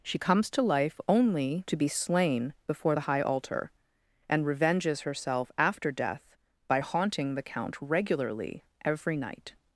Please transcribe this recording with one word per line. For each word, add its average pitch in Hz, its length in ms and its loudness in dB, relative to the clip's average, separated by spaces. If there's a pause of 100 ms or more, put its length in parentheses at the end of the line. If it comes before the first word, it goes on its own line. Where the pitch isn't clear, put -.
She - 160 -4
comes 196 320 4
to - 100 0
life 156 460 2
only 180 600 2
to - 80 0
be 147 120 2
slain 147 640 0 (120)
before 151 300 0
the 147 120 -2
high 139 160 0
altar, - 500 -2 (560)
and 151 180 2
revenges 156 540 0
herself 131 580 -4
after 156 320 0
death 127 460 -6 (320)
by 131 120 4
haunting 151 560 -2
the 135 80 -4
count - 380 -8
regularly 139 840 -2 (220)
every 156 320 -2
night. - 400 -10 (180)